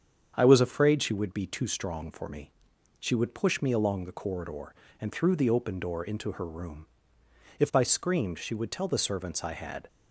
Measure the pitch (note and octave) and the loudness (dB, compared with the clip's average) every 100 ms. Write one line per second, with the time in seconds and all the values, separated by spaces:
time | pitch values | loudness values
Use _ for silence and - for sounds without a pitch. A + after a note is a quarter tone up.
0 | _ _ _ - B2+ C3 A#2+ - D3 D3+ | _ _ _ 4 8 10 8 4 4 4
1 | - G2+ G2+ G#2 F#2+ - A2 - F#2 D#2+ | 0 -2 -2 -4 -6 -4 -4 -4 -4 -6
2 | - - E2 D2+ D2 _ _ _ _ _ | -8 -8 -10 -10 -14 _ _ _ _ _
3 | - A#2+ A#2 - G3 - C#3 A#2 G#2+ G2 | -2 0 0 0 0 0 0 2 2 0
4 | F2+ - G2+ F2+ E2 D2 C#2+ - - _ | -6 -6 -6 -4 -6 -10 -12 -16 -20 _
5 | G#2+ - F3 F3 B2 A#2+ A#2 F#2 F2+ E2+ | -8 0 0 2 2 2 0 -6 -4 -6
6 | F2 G#2+ G#2+ F#2+ E2+ D#2+ F2 D2+ D#2 _ | -6 -6 -6 -6 -8 -8 -10 -12 -18 _
7 | _ _ _ _ - - D3 C3+ A#2+ - | _ _ _ _ -20 -2 2 4 4 0
8 | F3+ F3+ G2+ E2+ - G#2+ A2+ - F#3 C#3 | 0 0 0 -4 -6 -6 -4 -4 -2 -2
9 | - F#2+ F2 - D#2+ E2 D2+ C#2+ - _ | -2 -4 -4 -6 -6 -8 -10 -12 -14 _
10 | _ | _